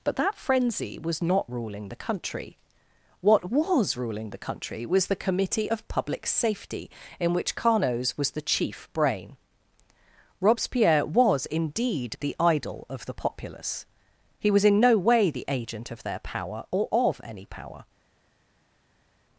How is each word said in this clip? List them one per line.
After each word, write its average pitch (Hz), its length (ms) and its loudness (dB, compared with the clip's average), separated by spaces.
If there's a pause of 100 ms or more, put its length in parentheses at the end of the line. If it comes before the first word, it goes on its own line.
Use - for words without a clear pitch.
But - 120 0
that 359 240 -2
frenzy 240 600 0
was 165 200 -4
not 180 260 2
ruling 107 420 -6
the - 60 -10
country. - 640 -8 (640)
What 196 300 4
was 294 480 2
ruling 113 340 -4
the - 60 -10
country 110 480 -6
was 180 220 2
the 196 80 0
Committee 196 560 -2
of - 180 -4
Public - 400 -2
Safety, 156 640 -4 (300)
in 170 120 2
which - 220 -2
Carnot's 135 600 0
was 143 140 -2
the 156 100 -6
chief - 520 -4
brain. 127 440 -2 (1040)
Robespierre 196 640 4
was 185 420 2
indeed 160 720 -2
the 143 220 -4
idol 151 480 0
of 135 160 -8
the 123 80 -8
populace; - 720 -6 (520)
he 208 140 2
was 196 140 6
in 202 160 6
no 240 180 6
way 208 320 4
the - 160 -8
agent 117 460 -6
of - 100 -12
their 98 160 -4
power 101 540 -6
or 202 180 0
of 226 320 0
any 101 220 -12
power. - 400 -14 (1500)